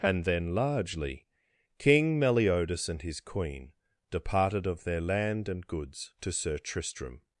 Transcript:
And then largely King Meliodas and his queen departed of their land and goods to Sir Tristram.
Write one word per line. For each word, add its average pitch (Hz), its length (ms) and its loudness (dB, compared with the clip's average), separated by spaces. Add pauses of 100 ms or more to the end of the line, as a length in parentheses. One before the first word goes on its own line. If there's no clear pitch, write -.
And 92 240 2
then 87 300 0
largely 92 720 -2 (500)
King 151 420 6
Meliodas 95 720 4
and 78 120 -4
his 80 180 -6
queen 73 540 -8 (360)
departed 95 580 0
of 87 160 -4
their 85 180 -2
land 104 460 -2
and 90 180 -6
goods 71 560 -8
to 95 100 -4
Sir 76 260 -4
Tristram. - 640 -8 (200)